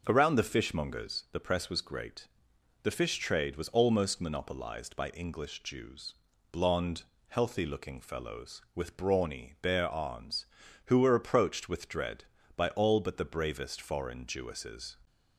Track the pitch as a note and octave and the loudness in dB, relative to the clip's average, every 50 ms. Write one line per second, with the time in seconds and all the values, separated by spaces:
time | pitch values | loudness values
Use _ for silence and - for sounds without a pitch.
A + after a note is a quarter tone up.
0 | - - G#2+ C3+ D3 E3 D#3 A2+ G2+ - - A#2 - - - E2 D2 C#2 B1 A#1 | 2 4 6 6 6 6 6 4 2 4 2 2 2 2 -2 -2 -4 -2 -6 -8
1 | G#1+ G#1+ - - - _ - D#2+ - - F#2 F2 - - F#2 - - - C#2 B1 | -8 -8 -10 -10 -12 _ -10 -10 -2 0 0 0 0 -2 -4 -4 -4 -4 -8 -6
2 | A#1 - - - - _ _ _ _ _ _ _ _ _ _ _ - G#2+ - - | -6 -8 -12 -16 -20 _ _ _ _ _ _ _ _ _ _ _ -4 -4 0 0
3 | E3+ D#3+ - - - - G2+ D#2+ D2 C#2+ C#2 D2 D#2 - - A#2 A#2+ A#2+ A2+ G#2 | 0 0 0 -4 -2 0 2 2 2 0 -2 -6 -8 2 4 6 6 6 6 4
4 | G2 F#2+ - - F2 D#2+ D2+ C#2 - - C#2+ C2 B1 A#1 A1+ A#1 A#1+ - - - | 4 2 0 -4 -4 -4 -4 -4 -6 -8 -10 -10 -8 -8 -8 -10 -12 -10 -6 -6
5 | C#2+ C#2+ - E2 F2 F2 - D#2+ D2+ C#2+ - - - - C#2 B1+ A1+ - C2 C#2+ | -6 -6 -6 -8 -8 -8 -6 -6 -8 -8 -8 -12 -10 -10 -10 -10 -12 -14 -16 -14
6 | - - - _ _ _ _ _ _ _ - E2+ F2+ F2+ F2 F2 F2 F2 E2 - | -14 -16 -16 _ _ _ _ _ _ _ -2 2 4 4 4 4 2 0 -2 -6
7 | - _ _ _ _ _ - A#2+ A#2+ A2+ - - E2+ D2 C#2+ C#2+ - - C2+ B1 | -8 _ _ _ _ _ 0 0 0 2 0 -2 -2 -2 -4 -8 -8 -12 -12 -14
8 | - - C#2 B1+ B1 A1+ G#1 A#1 A#1 - - - _ _ _ F2+ F2 - _ - | -12 -10 -10 -8 -8 -8 -10 -10 -12 -14 -16 -18 _ _ _ -6 -6 -6 _ -2
9 | F2+ G2 G2 F#2 F2+ D#2 C#2 B1+ A#1+ B1+ - _ - F2+ F#2 F2+ F2 D2 - D#2+ | 2 4 4 4 4 2 -2 -8 -12 -16 -18 _ 0 0 2 2 2 0 -2 -4
10 | D2+ C2+ A#1+ A1+ A1 - - - - _ _ - - - - - _ - B2+ B2+ | -4 -4 -6 -10 -12 -10 -10 -10 -10 _ _ -20 -20 -20 -20 -20 _ 4 6 6
11 | B2+ C3 B2 A2+ - - - B2 G2+ E2 - - - - F2 - - _ - D#2+ | 8 6 6 4 2 4 4 4 4 4 0 -6 -4 -6 -6 -6 -6 _ -4 -4
12 | C2+ A#1 A1 - - _ _ _ _ _ - - F2 E2+ - G2+ G#2 A2 A2 G#2+ | -4 -4 -6 -10 -16 _ _ _ _ _ -2 -2 -2 0 2 2 4 6 6 4
13 | F#2 F#2 E2+ - E2 D2 - D#2+ D#2+ D#2 D2 C#2+ C2+ - - - - - D#2 C#2+ | 2 0 -2 -2 -6 -4 -2 -2 0 0 -2 -4 -8 -8 -10 -12 -6 -4 -4 -4
14 | C2+ B1 A#1+ B1 B1+ B1 - C2+ B1 A#1+ - - - B1+ A1+ A1+ - - - _ | -4 -6 -8 -10 -10 -8 -8 -8 -8 -10 -10 -10 -10 -12 -12 -12 -14 -16 -16 _
15 | - _ _ _ _ _ _ | -20 _ _ _ _ _ _